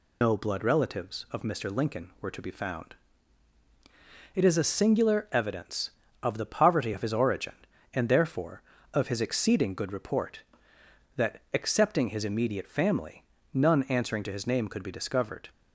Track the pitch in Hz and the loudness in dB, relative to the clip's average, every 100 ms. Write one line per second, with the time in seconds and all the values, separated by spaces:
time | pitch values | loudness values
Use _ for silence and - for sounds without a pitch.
0 | _ _ 117 104 107 95 110 151 120 98 | _ _ 2 2 0 -2 2 2 0 -4
1 | 87 - - 127 113 - 104 104 147 - | -10 -14 -10 -8 -6 -6 -4 -2 -2 -4
2 | 87 _ 98 - 95 - 98 82 - - | -12 _ -10 -8 -10 -8 -8 -8 -12 -20
3 | _ _ _ _ _ _ _ _ _ _ | _ _ _ _ _ _ _ _ _ _
4 | - - - 196 185 165 151 - 214 220 | -20 -20 -8 2 4 4 0 2 4 6
5 | 220 214 - 120 107 90 - - - _ | 4 2 0 0 0 -6 -10 -8 -8 _
6 | _ _ 123 110 107 - 165 170 117 98 | _ _ -4 -4 -8 4 6 6 -2 -4
7 | 113 110 127 90 - - - _ _ 131 | -2 2 2 0 -6 -12 -20 _ _ -4
8 | 120 131 160 - 85 92 _ _ _ - | 4 4 4 -4 -8 -14 _ _ _ -2
9 | - 117 113 - - 233 107 92 98 98 | 0 -2 -2 0 2 2 0 -2 -6 -8
10 | - 135 87 - _ _ _ _ - _ | -4 -4 -4 -12 _ _ _ _ -20 _
11 | _ - 110 - _ 123 - - 208 170 | _ -2 -2 -4 _ -6 0 2 2 2
12 | 120 107 104 107 120 98 - - 185 147 | -2 -2 -4 -2 -2 -4 -6 -2 0 0
13 | 80 - _ _ _ 135 147 156 131 127 | -4 -16 _ _ _ 2 4 4 2 -2
14 | 117 110 98 98 107 127 107 104 95 85 | -2 -4 -4 -6 -2 -2 -2 -6 -8 -8
15 | - 127 117 80 - _ _ | -4 -2 -2 -8 -16 _ _